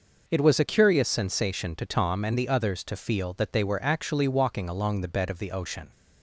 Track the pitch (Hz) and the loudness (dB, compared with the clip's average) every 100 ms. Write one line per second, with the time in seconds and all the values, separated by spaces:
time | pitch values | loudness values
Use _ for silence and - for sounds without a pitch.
0 | _ _ _ 151 151 139 147 - 214 165 | _ _ _ 4 4 4 2 6 6 6
1 | 120 - 95 - 101 - 90 82 107 - | 2 0 -2 -2 -2 -2 -6 -6 -2 0
2 | 87 95 107 120 123 131 107 90 - 98 | 2 0 0 -2 0 0 0 -4 -6 -8
3 | - 104 90 92 107 113 101 101 135 160 | -2 -2 -2 -4 -2 0 0 0 -2 -4
4 | - 147 139 131 127 - 90 90 104 101 | -2 0 2 2 0 -2 -4 -2 0 0
5 | 90 98 92 87 95 95 85 - 73 _ | -2 -2 -2 -4 -6 -6 -6 -10 -12 _
6 | _ _ | _ _